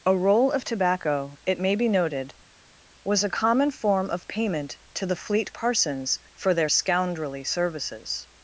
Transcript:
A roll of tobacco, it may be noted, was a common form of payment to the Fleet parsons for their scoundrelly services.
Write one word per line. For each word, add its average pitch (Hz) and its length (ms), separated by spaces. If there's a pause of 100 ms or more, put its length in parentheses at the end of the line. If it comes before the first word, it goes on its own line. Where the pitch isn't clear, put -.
A 190 140
roll 202 340
of 262 120
tobacco, 160 800
it 185 140
may 190 160
be 233 120
noted, 160 460 (680)
was 202 220
a 196 40
common 247 420
form 190 400
of 185 160
payment 175 500 (160)
to - 140
the 175 100
Fleet 214 380
parsons 160 640 (160)
for 190 180
their 160 160
scoundrelly 160 800
services. 156 800 (180)